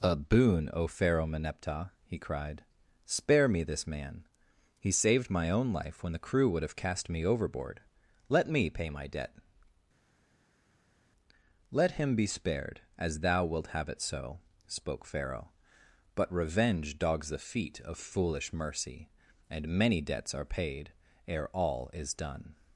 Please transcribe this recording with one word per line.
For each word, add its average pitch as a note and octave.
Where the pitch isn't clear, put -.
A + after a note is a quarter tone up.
"A F2+
boon, F2
O E2
Pharaoh E2
Meneptah," D#2
he -
cried. D2+
"Spare C#3+
me F2+
this D2
man! D2
He G2
saved A#2
my E2+
own A#2
life D2+
when F2
the -
crew C3
would E2
have D2+
cast F2+
me E2
overboard. F#2
Let D3+
me B2
pay E2
my C#2+
debt." C2+
"Let F3
him C#3
be G#2+
spared, -
as D#2
thou F2+
wilt D#2+
have D#2
it -
so," C2
spoke -
Pharaoh, C2
"but F#2+
revenge E2+
dogs D#2+
the D2+
feet -
of E2
foolish E2
mercy, D#2
and D#2+
many G#2
debts C#2+
are C#2+
paid D2
ere D#2+
all C#2+
is C#2+
done." D#2